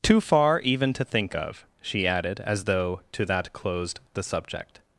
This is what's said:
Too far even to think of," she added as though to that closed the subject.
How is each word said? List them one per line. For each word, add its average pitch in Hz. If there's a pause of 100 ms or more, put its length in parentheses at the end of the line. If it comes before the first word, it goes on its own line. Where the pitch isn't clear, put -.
Too 220
far 156
even 131
to 127
think 104
of," 78 (160)
she 95
added 90
as 104
though 92 (100)
to 107
that 92
closed 90 (140)
the 98
subject. - (200)